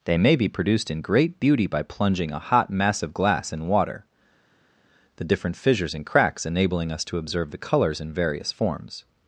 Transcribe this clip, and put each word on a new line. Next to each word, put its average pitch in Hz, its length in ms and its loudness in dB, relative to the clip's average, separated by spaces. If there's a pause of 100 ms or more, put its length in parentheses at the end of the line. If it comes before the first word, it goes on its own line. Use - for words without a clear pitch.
They 85 120 4
may 120 180 6
be 117 140 2
produced 101 400 0
in 78 120 -4
great 151 380 2
beauty 127 280 2
by 78 160 -2
plunging 92 480 -2
a 73 80 -6
hot - 300 2
mass 101 340 0
of 78 100 -8
glass 92 400 0
in 80 140 -6
water; 92 400 0 (1080)
the - 80 -8
different 90 320 0
fissures 95 400 0
and 76 100 -10
cracks - 400 -4
enabling 85 460 0
us 80 140 -8
to 90 120 -6
observe 82 320 -6
the 76 80 -12
colours 92 420 -2
in 78 120 -8
various 80 400 -4
forms. - 520 -6 (240)